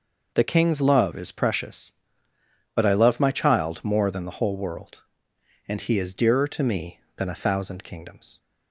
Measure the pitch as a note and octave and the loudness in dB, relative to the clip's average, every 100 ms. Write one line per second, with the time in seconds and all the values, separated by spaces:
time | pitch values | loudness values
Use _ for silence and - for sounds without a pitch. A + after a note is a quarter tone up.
0 | _ _ _ - A#2 E3 E3+ C#3+ C#3 C#3 | _ _ _ 0 4 4 4 2 4 4
1 | F#2 D#2 F2+ - A#2 - - - - _ | 4 -4 -10 -2 -2 -2 -6 -10 -12 _
2 | _ _ _ _ _ _ _ - G#2 G2+ | _ _ _ _ _ _ _ 0 2 6
3 | A#2 - C#3 - D3+ A2+ D#2+ E2+ G#2+ G#2 | 4 4 -2 0 0 2 0 -6 -2 0
4 | G2+ F#2+ F2+ - G#2+ G2 F#2+ E2+ F#2+ - | 0 -2 -8 -4 -4 -2 -6 -8 -12 -20
5 | _ _ _ _ _ _ - G#2 - G#2+ | _ _ _ _ _ _ -8 -6 0 0
6 | F#2 - A2+ B2+ C#3+ - C3 F#2+ E2+ - | -2 2 2 4 0 -2 -2 -2 -6 -14
7 | _ - F#2 F2 G#2+ G2 G2 F#2 - E2+ | _ -6 -6 -2 -2 -2 -4 -10 -10 -12
8 | F2 G2+ - - _ _ _ | -14 -14 -16 -16 _ _ _